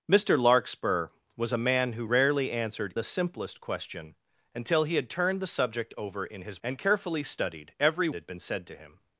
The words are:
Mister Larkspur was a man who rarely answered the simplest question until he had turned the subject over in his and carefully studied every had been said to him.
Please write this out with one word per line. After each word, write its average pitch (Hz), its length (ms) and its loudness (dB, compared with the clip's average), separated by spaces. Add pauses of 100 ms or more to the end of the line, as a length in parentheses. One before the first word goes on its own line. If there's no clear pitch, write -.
Mister 190 300 6
Larkspur 117 720 4 (280)
was 117 160 -2
a 120 40 0
man 123 360 0
who 117 120 -6
rarely 135 460 2
answered 107 460 -4
the 110 80 -2
simplest 175 560 -4
question 85 560 -8 (380)
until 156 300 0
he 160 120 -2
had 131 140 -2
turned 185 300 0
the 185 80 -4
subject 117 500 -2
over 98 280 -4
in 98 160 -12
his 95 200 -10
and 127 160 -4
carefully 175 460 0
studied 82 560 -4
every 160 340 2
had 82 120 -8
been 90 140 -10
said 98 260 -6
to 80 100 -14
him. 76 240 -20 (180)